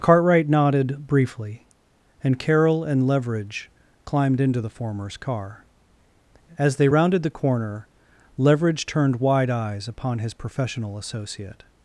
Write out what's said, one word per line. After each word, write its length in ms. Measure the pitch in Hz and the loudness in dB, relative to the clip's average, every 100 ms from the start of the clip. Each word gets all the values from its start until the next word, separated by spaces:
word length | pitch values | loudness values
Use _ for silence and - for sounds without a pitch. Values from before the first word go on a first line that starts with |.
Cartwright 480 | - 170 175 170 151 | 6 6 6 4 4
nodded 580 | 151 143 139 131 143 147 | 2 4 2 0 -4 0
briefly, 600 | 143 127 - 107 113 _ _ _ _ _ _ | 2 2 -4 -14 -14 _ _ _ _ _ _
and 160 | 139 127 | -2 -2
Carroll 440 | - 156 160 160 | 2 2 4 0
and 240 | 156 135 131 | 0 0 2
Leverage 640 | 139 120 113 104 - - _ _ _ | 0 -2 -6 -6 -14 -16 _ _ _
climbed 360 | - 147 139 127 | -4 0 0 2
into 220 | 135 123 | 0 0
the 100 | 110 | -6
former's 480 | - 117 101 101 - | -8 -8 -8 -10 -10
car. 480 | - 113 98 110 _ _ _ _ _ _ _ _ _ - | -8 -8 -8 -16 _ _ _ _ _ _ _ _ _ 0
As 200 | 143 131 | 0 4
they 120 | 139 | 4
rounded 360 | 147 175 185 | 4 4 2
the 60 | 156 | -2
corner, 580 | - 139 123 110 107 - _ _ _ _ - | -2 -2 0 -2 -8 -14 _ _ _ _ 2
Leverage 480 | 135 151 170 160 | 4 4 2 0
turned 320 | - 156 139 120 | -4 0 0 2
wide 320 | 135 135 127 | 2 2 0
eyes 380 | 120 107 104 107 | -2 -4 -8 -10
upon 320 | - 131 117 | -8 -6 -4
his 140 | 113 | -6
professional 640 | - 117 - 123 - 107 104 | -8 -10 -4 -4 -4 -8 -10
associate. 680 | - 117 104 - 95 - - _ | -10 -10 -10 -12 -14 -16 -20 _